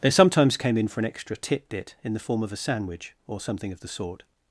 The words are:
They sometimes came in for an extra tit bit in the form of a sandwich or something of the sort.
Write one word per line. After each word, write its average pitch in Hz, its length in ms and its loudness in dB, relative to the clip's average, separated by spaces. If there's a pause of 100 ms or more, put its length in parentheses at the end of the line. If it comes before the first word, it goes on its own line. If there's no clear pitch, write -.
They 135 80 4
sometimes 156 480 6
came 120 200 0
in 107 100 2
for - 120 -6
an 110 60 0
extra - 320 -8
tit - 320 -4
bit - 340 -8
in 113 100 -4
the 107 60 -4
form 113 220 -2
of 107 100 -4
a 101 60 -10
sandwich 101 580 -6 (120)
or 104 120 -8
something 101 320 -6
of 87 100 -14
the - 60 -14
sort. 90 360 -10 (260)